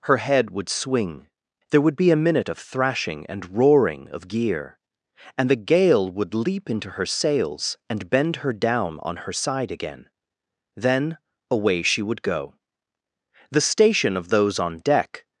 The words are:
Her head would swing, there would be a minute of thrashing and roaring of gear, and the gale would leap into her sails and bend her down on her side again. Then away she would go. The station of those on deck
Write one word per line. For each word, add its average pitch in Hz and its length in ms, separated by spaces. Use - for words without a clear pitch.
Her 135 120
head 123 320
would 98 200
swing, 101 600
there 147 120
would 151 140
be 185 140
a 156 160
minute 156 240
of 82 80
thrashing 127 720
and 92 260
roaring 110 540
of 80 180
gear, 92 520
and 131 120
the 123 120
gale 143 480
would 92 240
leap 113 360
into 101 220
her 92 140
sails 98 720
and 98 220
bend 156 280
her 139 140
down 104 520
on 85 140
her - 160
side 131 380
again. 76 360
Then 131 420
away 101 320
she - 180
would 104 220
go. 76 320
The 147 100
station 185 560
of 87 120
those 104 280
on 85 220
deck - 460